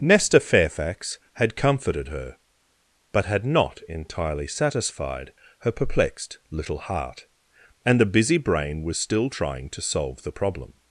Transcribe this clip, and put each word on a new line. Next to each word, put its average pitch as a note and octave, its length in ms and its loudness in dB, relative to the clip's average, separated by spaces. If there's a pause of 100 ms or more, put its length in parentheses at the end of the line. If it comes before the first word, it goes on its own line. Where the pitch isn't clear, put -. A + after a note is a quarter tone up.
Nesta E3+ 360 6
Fairfax - 800 0 (140)
had A#2 220 0
comforted F2+ 520 0
her, C2 300 -10 (720)
but G2+ 140 2
had G2+ 200 -2
not C#3 420 0
entirely D#2 600 -6
satisfied C#2 840 -4 (280)
her A#2+ 120 0
perplexed - 680 -2 (100)
little D2+ 300 -6
heart, C#2+ 480 -6 (580)
and B2 160 4
the A2 60 8
busy A2 320 2
brain D#2 420 -2
was D#2+ 160 -4
still A2 320 -2
trying C#2 400 -6
to - 100 -12
solve C2+ 440 -4
the - 80 -6
problem. F2 420 -4 (160)